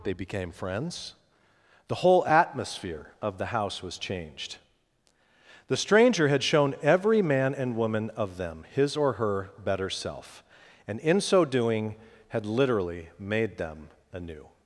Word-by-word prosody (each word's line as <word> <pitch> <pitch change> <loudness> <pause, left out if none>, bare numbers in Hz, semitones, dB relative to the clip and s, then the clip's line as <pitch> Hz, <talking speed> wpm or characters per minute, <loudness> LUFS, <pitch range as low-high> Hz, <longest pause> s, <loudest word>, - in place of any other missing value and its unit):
They - - -3
became 95 -1 -8
friends. 100 - -7 0.7
The - - -4
whole 180 0 +5
atmosphere 160 +3 +1
of 105 -3 -5
the - - -5
house 105 -7 -3
was 90 -1 -9
changed. 85 -8 -8 1.1
The 130 - 0
Stranger 215 - +6
had 140 -1 +2
shown 145 -4 +4
every 200 +8 +5
man 135 -6 +1
and 130 -4 -4
woman 110 -1 -2
of 100 -6 -6
them 80 -3 -9
his 140 +2 +1
or 140 -3 +2
her 100 -4 -3
better 95 -1 -2
self, - - -8 0.4
and 100 +2 -7
in 165 +8 +3
so 190 -3 +5
doing 115 -5 -1 0.3
had 115 -2 -4
literally 105 -8 -1
made 105 0 -2
them 75 -1 -10 0.2
anew. 85 -4 -14
110 Hz, 145 wpm, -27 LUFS, 95-145 Hz, 1.1 s, Stranger